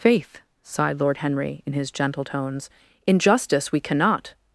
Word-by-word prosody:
"Faith," 230 -7 +3 0.2
sighed 75 -1 -2
Lord 140 -1 +2
Henry 140 -2 -3
in 140 - -4
his 140 -2 -3
gentle 140 0 -2
tones, 135 0 -5 0.4
"in 190 0 +6
justice 185 - +3
we 150 - +2
cannot." 145 0 +1
140 Hz, 160 wpm, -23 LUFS, 140-155 Hz, 0.4 s, in